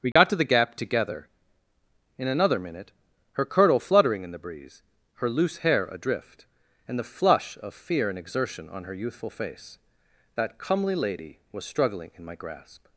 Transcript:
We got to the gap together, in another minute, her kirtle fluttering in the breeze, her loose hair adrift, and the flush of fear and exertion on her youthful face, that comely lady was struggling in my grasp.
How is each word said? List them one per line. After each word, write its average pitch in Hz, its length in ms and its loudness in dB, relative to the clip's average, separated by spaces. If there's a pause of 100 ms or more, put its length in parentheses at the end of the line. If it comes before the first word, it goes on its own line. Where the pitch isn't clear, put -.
We 127 60 -2
got 170 220 8
to 202 60 0
the 160 100 0
gap 120 300 2
together, 101 520 -4 (880)
in 131 120 -4
another 143 300 2
minute, 90 340 -10 (400)
her 139 120 0
kirtle 165 360 4
fluttering 127 440 4
in 87 60 -10
the 87 80 -10
breeze, 78 440 -14 (340)
her 123 120 -2
loose 156 300 0
hair 135 280 2
adrift, - 600 -6 (400)
and 123 120 -4
the 120 60 -4
flush - 580 2
of 101 120 -10
fear 139 340 -2
and 92 100 -4
exertion 87 520 -6
on 92 140 -10
her 95 100 -8
youthful 110 360 -8
face, - 480 -12 (580)
that 113 220 -4
comely 196 360 0
lady 95 460 -4 (120)
was 98 140 -8
struggling 101 500 -2
in 87 80 -16
my 85 120 -10
grasp. - 480 -14 (120)